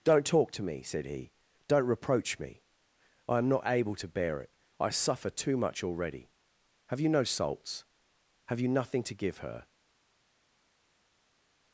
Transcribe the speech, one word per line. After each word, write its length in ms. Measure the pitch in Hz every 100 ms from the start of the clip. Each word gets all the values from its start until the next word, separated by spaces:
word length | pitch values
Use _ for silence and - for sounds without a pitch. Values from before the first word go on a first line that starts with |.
'Don't 220 | - 156
talk 260 | 147 165 -
to 120 | -
me,' 180 | 98 69
said 240 | - 80
he 260 | 69 69 62 _ _ _ -
'don't 180 | 143
reproach 540 | 123 117 - 123 - -
me! 240 | 67 - _ _ _ _ _ _ -
I 80 | 120
am 100 | 123
not 180 | 135
able 300 | 113 123 107
to 120 | 101 90
bear 340 | 98 85 73
it! 100 | - _ _ _
I 120 | 107
suffer 400 | - - 127 101
too 260 | - -
much 300 | 131 98 -
already! 440 | 92 85 85 67 62 _ _ _ _ _ -
Have 120 | 127
you 80 | 156
no 160 | 156
salts? 600 | 120 - 78 73 - - - _ _ _ _ _ -
Have 120 | 120
you 80 | 127
nothing 360 | 131 120 127
to 120 | 110
give 220 | 101 98 -
her?' 300 | 67 58 - _ _ _ _ _ _ _ _ _ _ _ _ _ _ _ _ _ _ _ _